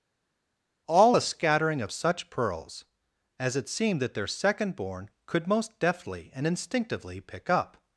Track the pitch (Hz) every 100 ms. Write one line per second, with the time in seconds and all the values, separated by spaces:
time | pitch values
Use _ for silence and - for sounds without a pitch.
0 | _ _ _ _ _ _ _ _ - 170
1 | 226 196 - - 165 151 160 151 104 -
2 | 160 175 - - 113 82 - - _ _
3 | _ _ _ _ 127 131 120 - 220 165
4 | 123 - 98 - 196 208 208 165 95 92
5 | 101 _ - 170 165 220 220 _ 165 175
6 | - 90 82 - 156 175 - 254 226 98
7 | 92 90 - 92 - 160 - _ _